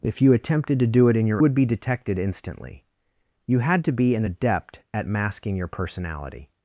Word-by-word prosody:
If 115 +3 -5
you 135 -1 +8
attempted 145 +3 0
to 125 - +3
do 125 +2 +5
it 115 - +3
in 110 0 +2
your 110 +7 +2
would 150 -3 +5
be 135 -1 +3
detected 115 -2 -3
instantly. 95 0 -6 0.6
You 125 +1 +2
had 170 +6 +1
to 160 - +1
be 125 -1 +2
an 110 -1 -1
adept 90 -5 -3
at - - -4
masking 105 -1 -3
your 90 -2 -5
personality. 80 -8 -9
115 Hz, 200 wpm, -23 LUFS, 95-125 Hz, 0.6 s, you